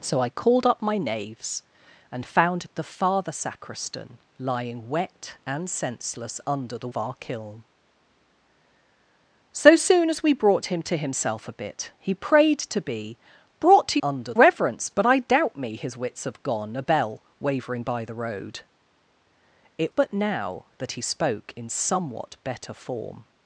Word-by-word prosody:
So 135 - -1
I 125 -1 +1
called 245 - +3
up 245 -1 +4
my 210 0 0
knaves, 110 - -5 0.5
and 125 0 -8
found 175 0 +2
the 160 - -5
Father 185 0 -1
Sacristan 150 - -8 0.2
lying 120 -3 -5
wet 170 +5 -5
and 145 +7 -5
senseless 120 -5 -5
under 130 -4 -4
the 125 +2 -9
of 120 - -8
our 130 - -4
kiln. 110 -4 -10 1.9
So 300 +2 +10
soon 335 0 +5
as 320 0 -3
we 300 -2 +6
brought 205 -6 +3
him 175 -3 -3
to 175 - -2
himself 130 -7 -3
a - - -10
bit, - - -9
he 195 - -2
prayed 300 - +5
to 205 -7 -3
be 110 +1 -8 0.4
brought 390 +5 +8
to 295 - +3
under 130 -4 -4
reverence, 335 +10 +5
but 200 +3 +3
I 260 +2 +6
doubt 255 - +2
me 120 -5 -7
his 125 0 -8
wits 125 0 -7
have - - -8
gone 105 +3 -4
a 135 - -4
bell 130 -8 +1 0.2
wavering 125 -3 -3
by 120 -1 -4
the 115 0 -12
road. 115 0 -8 1.2
It 160 - -2
but 280 -6 0
now 200 - -3
that - - -7
he - - -9
spoke - - -2
in 115 -1 -11
somewhat 155 - -2
better - - -8
form." - - -10
145 Hz, 160 wpm, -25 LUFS, -, 1.9 s, So